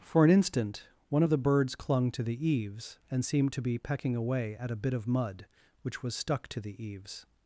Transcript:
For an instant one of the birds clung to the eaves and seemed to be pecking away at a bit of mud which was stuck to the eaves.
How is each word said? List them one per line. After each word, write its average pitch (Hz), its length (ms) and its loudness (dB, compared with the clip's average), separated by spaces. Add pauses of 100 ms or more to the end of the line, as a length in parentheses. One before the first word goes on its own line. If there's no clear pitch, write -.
For 160 240 4
an 156 40 10
instant 131 580 2 (200)
one 147 160 2
of 165 100 4
the 151 80 4
birds 139 380 2
clung 127 380 0
to 123 100 -4
the 120 240 -4
eaves 110 520 -4 (120)
and 127 140 0
seemed 139 280 2
to 131 80 -4
be 120 160 -2
pecking 131 380 -4
away 117 420 -2
at 120 140 -6
a 113 60 -4
bit 127 160 -2
of 113 140 -4
mud 113 400 -2 (360)
which - 200 -6
was 120 120 -4
stuck - 340 -4
to - 120 -8
the 101 220 -12
eaves. 101 440 -12 (200)